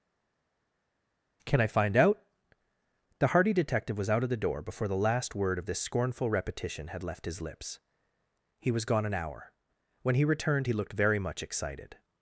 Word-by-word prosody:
"Can -, -, +3 dB
I 115 Hz, -, +6 dB
find 105 Hz, -1 st, +2 dB
out?" 205 Hz, +3 st, +6 dB, 0.9 s
The -, -, +4 dB
hardy 185 Hz, +5 st, +5 dB
detective 150 Hz, -, 0 dB
was 100 Hz, 0 st, -2 dB
out 110 Hz, +3 st, +3 dB
of 130 Hz, -, 0 dB
the 125 Hz, -, 0 dB
door -, -, -2 dB
before 110 Hz, -, -5 dB
the 95 Hz, -1 st, -2 dB
last 110 Hz, +5 st, +1 dB
word 95 Hz, -2 st, 0 dB
of 90 Hz, -, -6 dB
this -, -, -3 dB
scornful 125 Hz, 0 st, -1 dB
repetition 110 Hz, -4 st, -4 dB
had -, -, -9 dB
left -, -, -8 dB
his -, -, -7 dB
lips. -, -, -9 dB, 0.8 s
He 125 Hz, -, 0 dB
was 115 Hz, -1 st, -1 dB
gone 110 Hz, -4 st, +2 dB
an 105 Hz, -2 st, -2 dB
hour. 80 Hz, -5 st, -7 dB, 0.5 s
When 130 Hz, 0 st, +2 dB
he 145 Hz, +3 st, +5 dB
returned 150 Hz, -3 st, +1 dB
he 120 Hz, -, +1 dB
looked 105 Hz, -2 st, -4 dB
very 105 Hz, 0 st, +3 dB
much 95 Hz, -, -5 dB
excited. -, -, -6 dB
115 Hz, 180 wpm, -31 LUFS, 105-130 Hz, 0.9 s, I